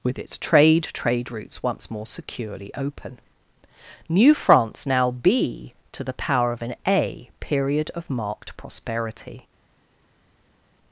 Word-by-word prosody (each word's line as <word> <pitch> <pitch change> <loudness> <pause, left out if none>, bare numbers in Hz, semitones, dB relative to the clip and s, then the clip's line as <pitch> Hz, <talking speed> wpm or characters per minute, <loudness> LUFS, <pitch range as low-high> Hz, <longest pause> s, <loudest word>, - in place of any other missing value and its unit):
With 125 +1 -2
its - - -7
trade 160 +1 +6
trade 120 0 -1
routes 110 -3 -8
once - - -1
more 110 0 -7
securely 105 -3 -7
open, 140 -3 -8 0.9
New 220 - +7
France 120 - +4
now 130 -2 +2
b - - 0 0.2
to - - -6
the - - -6
power 120 -1 0
of 120 0 -7
an 120 +1 -6
a 195 -10 0
period 145 +1 -1
of 170 0 -9
marked 110 -6 -6
prosperity. 115 0 -6
125 Hz, 125 wpm, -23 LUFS, 115-145 Hz, 0.9 s, New